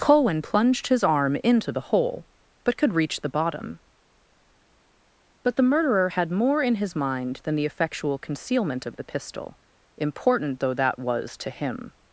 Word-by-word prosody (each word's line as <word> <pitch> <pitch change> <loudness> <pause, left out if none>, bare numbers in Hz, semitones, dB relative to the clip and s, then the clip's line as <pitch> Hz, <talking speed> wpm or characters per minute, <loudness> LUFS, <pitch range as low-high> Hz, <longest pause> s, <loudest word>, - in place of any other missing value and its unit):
Colwyn 265 - +5
plunged 235 +9 +2
his 255 -1 +3
arm 140 -2 +3
into 235 -1 +3
the - - -3
hole, - - +1 0.4
but 245 -1 +1
could 295 - +2
reach 160 -2 0
the 150 - -3
bottom. 155 +4 -3 1.6
But 245 - 0
the 265 - +5
murderer 255 - +4
had 180 -2 -1
more 265 +11 +2
in 245 -2 +3
his 205 -4 -4
mind 130 -3 -3
than 155 -1 -1
the 150 - 0
effectual 150 -3 -2
concealment 150 - -3
of - - -8
the - - -9
pistol, - - -9 0.4
important 150 - 0
though 130 -1 +1
that 130 -1 +1
was 125 -2 -3
to - - -6
him. - - -7
170 Hz, 165 wpm, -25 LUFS, -, 1.6 s, Colwyn